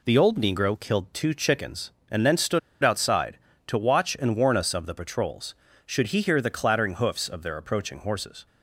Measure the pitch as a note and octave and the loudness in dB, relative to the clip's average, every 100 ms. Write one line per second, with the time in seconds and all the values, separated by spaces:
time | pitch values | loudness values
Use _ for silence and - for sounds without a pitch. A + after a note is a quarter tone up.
0 | - A#2+ G3+ A3 G#2+ F#2 G2 G#2+ - G#2 | 4 4 4 4 0 2 0 -2 0 -2
1 | F#2 - D#3 D3+ - C#3+ - - - _ | -2 -4 -4 0 0 0 -2 -10 -14 _
2 | _ G#2+ A#2+ E3+ - E3+ _ _ C3 G#2 | _ 2 2 2 2 -2 _ _ 2 2
3 | - A#2 A#2+ - _ _ - A#2 A2+ D3 | 2 2 0 -8 _ _ -4 0 2 2
4 | F#3 - B2+ G#2+ C3 A2 E2+ F2+ E2+ E2 | 0 -2 -2 2 2 2 0 -4 -6 -10
5 | E2+ - F#2 - - - _ _ - - | -6 -4 -4 -6 -14 -16 _ _ -4 -2
6 | A2+ G3+ G3 D3+ A#2 - A#2 A2 G#2 F2+ | 0 0 2 2 0 0 2 2 0 0
7 | A#2 E2+ - F2+ E2 D#2 D#2+ G#2+ - - | -2 -2 -8 -6 -6 -8 -4 -4 -4 -10
8 | G#2 G#2 - - - _ | -6 -6 -8 -16 -20 _